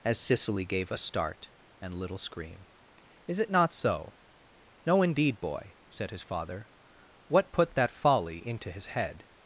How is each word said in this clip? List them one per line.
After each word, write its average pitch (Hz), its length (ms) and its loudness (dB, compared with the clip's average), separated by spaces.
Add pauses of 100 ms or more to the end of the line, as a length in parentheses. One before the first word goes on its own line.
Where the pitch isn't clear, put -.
as 117 160 0
Cicely 104 460 4
gave 92 260 -2
a - 60 -2
start - 520 -2 (320)
and 90 120 -8
little 90 240 -6
scream. 85 480 -10 (640)
"Is 180 120 -4
it 220 100 -2
not 180 240 4
so?" 82 400 0 (720)
"No, 185 160 4
indeed, 147 380 2
boy," - 340 -6 (160)
said - 220 -6
his 95 120 -8
father. 87 460 -6 (580)
"What 185 240 4
put 170 240 2
that 127 160 2
folly 87 540 2
into 113 260 -6
his 98 160 -10
head?" 123 380 -6 (200)